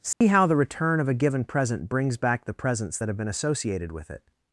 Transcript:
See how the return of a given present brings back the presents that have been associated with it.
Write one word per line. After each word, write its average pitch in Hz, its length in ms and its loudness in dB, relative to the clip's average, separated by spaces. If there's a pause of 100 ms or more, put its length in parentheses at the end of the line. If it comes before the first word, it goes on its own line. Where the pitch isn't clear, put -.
See - 260 2
how 196 200 6
the 160 80 4
return 160 440 2
of 143 80 0
a 135 60 2
given 131 300 0
present 117 440 -2
brings 131 300 -2
back 123 280 -2
the 104 100 -8
presents 113 440 -4
that 110 120 -4
have 104 80 -2
been 107 120 -4
associated 101 600 -2
with 78 200 -12
it. 67 120 -12 (300)